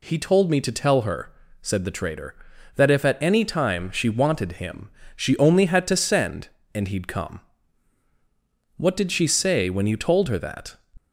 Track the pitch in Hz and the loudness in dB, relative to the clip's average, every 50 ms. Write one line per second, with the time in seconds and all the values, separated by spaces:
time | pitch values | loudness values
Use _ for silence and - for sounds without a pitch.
0 | - - 160 160 - - 190 190 202 170 151 139 135 135 120 - - 143 139 131 | -6 -6 -6 -6 0 2 4 4 4 4 0 0 0 -2 -8 -2 0 2 2 2
1 | 107 107 85 58 - - _ - - _ - - - - 110 98 90 95 87 - | 2 -2 -4 -6 -8 -14 _ -20 -20 _ -20 -14 -6 -4 -2 -2 -2 -4 -6 -4
2 | 95 85 78 76 71 67 _ - - - - - - - _ - 139 139 143 139 | -6 -6 -6 -8 -12 -14 _ -18 -20 -20 -20 -20 -20 -12 _ 2 4 4 4 4
3 | - 139 131 - 147 170 202 226 220 - - 170 139 110 92 87 90 92 - - | 2 0 0 0 0 2 2 2 2 0 -2 -2 -2 0 -2 -2 -4 -6 -6 -2
4 | - 113 110 117 139 151 156 - 110 85 85 - 87 85 - - - - _ - | -2 -2 2 2 0 0 0 -2 -4 -8 -6 -10 -10 -10 -10 -14 -18 -20 _ -20
5 | - - - - - 135 135 - 139 156 175 185 196 165 185 180 180 - 190 180 | -20 -20 -12 -6 0 0 2 6 6 6 6 6 4 4 2 0 2 0 -2 -2
6 | - - 214 180 110 82 78 85 - - _ _ _ _ _ 104 101 95 98 95 | 0 0 0 0 0 -2 -6 -10 -14 -16 _ _ _ _ _ -4 -4 -2 -4 -6
7 | 90 - - 101 80 - - - _ _ _ _ _ _ _ _ _ _ _ _ | -6 -6 -8 -8 -8 -8 -12 -18 _ _ _ _ _ _ _ _ _ _ _ _
8 | _ _ _ _ _ _ _ _ _ _ _ _ _ _ _ - 147 185 185 - | _ _ _ _ _ _ _ _ _ _ _ _ _ _ _ 0 0 0 2 2
9 | 202 175 - - 170 139 - - - 190 180 123 92 92 92 98 98 107 110 110 | -2 -2 0 0 0 2 0 0 0 0 0 2 0 0 0 0 0 0 -2 -2
10 | - - 170 196 196 135 107 85 - 76 - - - - - _ _ _ _ - | 0 2 2 2 2 0 -2 -4 -4 -8 -12 -12 -16 -18 -20 _ _ _ _ -20
11 | _ _ | _ _